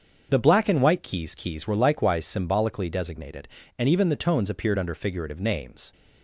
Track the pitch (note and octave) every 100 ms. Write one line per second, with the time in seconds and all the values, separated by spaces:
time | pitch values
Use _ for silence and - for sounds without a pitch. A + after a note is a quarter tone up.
0 | _ _ _ C3 C#3 G3+ G#3+ D#3+ C3 A#2+
1 | - F2+ D#2+ - F2+ D#2 - G#2 C3 D3
2 | G2+ E2+ - G2+ F2 G2 A2 - F2+ F#2
3 | F2 D2+ C#2+ C#2+ - - - - B2 F3
4 | F#3 D3 - D3+ G2+ G2 A2 G2 F2 D#2+
5 | G#2 F2+ D#2 D#2 G#2+ E2+ B1 - - _
6 | _ _